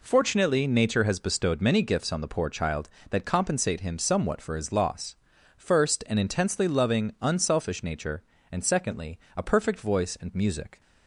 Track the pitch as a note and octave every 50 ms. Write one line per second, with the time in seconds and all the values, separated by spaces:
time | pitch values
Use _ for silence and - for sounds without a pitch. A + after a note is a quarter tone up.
0 | - - - B3+ C4 - - G3+ G3 D#3 C3 C3 C#3 C#3 A#2+ A#2 A2+ A2 - B2
1 | G#2+ G#2+ G2 F2 - F#2 - - - F2+ E2 D2+ F2+ A#2+ F3 A3 F3 - G2+ D#2+
2 | - - F2+ D#2 D#2 D2+ - F2+ E2 D2 - - D#2+ D#2 D2+ D2 D2+ - _ -
3 | - - - G2 - - - F3+ F#3+ - D3 C3 - G#2 E2+ - F#2 F2 E2 E2+
4 | - - F3+ G3+ D3 F2 - - - - D#2+ D#2 D#2 - G2+ G#2 G2 D#2+ - -
5 | - - - _ _ _ _ _ _ _ _ _ - - F#3 D#3+ D3+ C#3+ - -
6 | - - A2 G#2 G2 F#2+ - - F3+ G3 - - G3 F3 C#3+ C3+ B2+ A2+ A#2 A2+
7 | G#2+ G#2+ - _ - C#3 E3+ F3+ - - D#3+ D#3+ - - F2 - - E2+ D#2 D2
8 | - D#2+ D2+ D#2+ _ _ _ _ _ _ - F2+ - - - F3+ F3+ G#2 F2 -
9 | E2 D#2 F2+ _ _ _ _ - - - - G#3+ - - F#2+ - - G#2+ G2+ F#2
10 | F2 - - - - F2 - F2+ G2+ G#2 D#2+ D#2 - - - _ _ _ _ _
11 | _